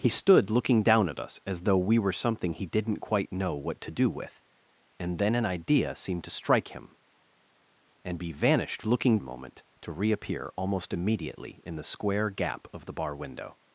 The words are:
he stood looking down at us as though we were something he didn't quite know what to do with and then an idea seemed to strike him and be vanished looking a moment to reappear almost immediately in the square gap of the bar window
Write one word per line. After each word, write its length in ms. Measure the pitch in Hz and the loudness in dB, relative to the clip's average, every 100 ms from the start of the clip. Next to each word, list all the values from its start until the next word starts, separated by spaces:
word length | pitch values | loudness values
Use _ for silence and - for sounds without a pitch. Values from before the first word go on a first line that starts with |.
he 80 | 123 | 4
stood 400 | - - 180 101 | 4 8 6 6
looking 320 | 113 - 117 | 2 4 4
down 280 | 104 110 90 | 6 6 4
at 100 | 67 | -2
us 200 | 62 - | -8 -8
as 160 | - 87 | -6 -2
though 160 | 92 95 | 2 2
we 220 | 92 113 | 4 2
were 120 | 98 | 2
something 420 | - 120 113 90 | 0 0 0 -4
he 120 | 80 | -4
didn't 400 | 92 107 107 101 | -2 -2 0 -4
quite 260 | - 104 - | 0 -2 0
know 240 | 92 92 | -2 -2
what 240 | 73 73 - | -2 -4 -6
to 100 | - | -8
do 180 | 82 131 | 0 0
with 320 | 139 - - _ _ _ _ _ _ | 0 -10 -14 _ _ _ _ _ _
and 200 | 87 85 | -4 0
then 160 | 101 | 2
an 100 | 120 | 2
idea 500 | 107 90 82 147 73 | 0 -2 2 2 2
seemed 280 | 69 - 87 | -4 -4 -4
to 80 | - | -4
strike 380 | - - 117 - | -6 2 0 0
him 280 | - 53 _ _ _ _ _ _ _ _ _ _ _ | -14 -16 _ _ _ _ _ _ _ _ _ _ _
and 140 | 90 85 | -8 -4
be 120 | 85 | -6
vanished 520 | 73 120 147 76 - | 0 2 2 0 -4
looking 320 | 107 123 131 110 | 0 2 4 2
a 100 | 64 | 0
moment 340 | 64 65 - _ _ | -10 -12 -16 _ _
to 100 | - | -10
reappear 640 | 78 107 104 - 73 64 - | -4 -2 -2 -2 -6 -6 -6
almost 380 | 95 98 - | -2 -2 -2
immediately 680 | 87 92 107 76 - 58 - - | -2 0 -2 -4 -8 -12 -12 -10
in 100 | 78 | -8
the 80 | |
square 460 | 73 - 101 101 104 | -8 -4 -2 0 -2
gap 360 | 98 85 60 - | -2 -4 -4 -12
of 140 | 85 - | -14 -10
the 80 | |
bar 200 | 76 78 | -6 -4
window 440 | 71 71 60 50 - _ | -4 -8 -10 -14 -16 _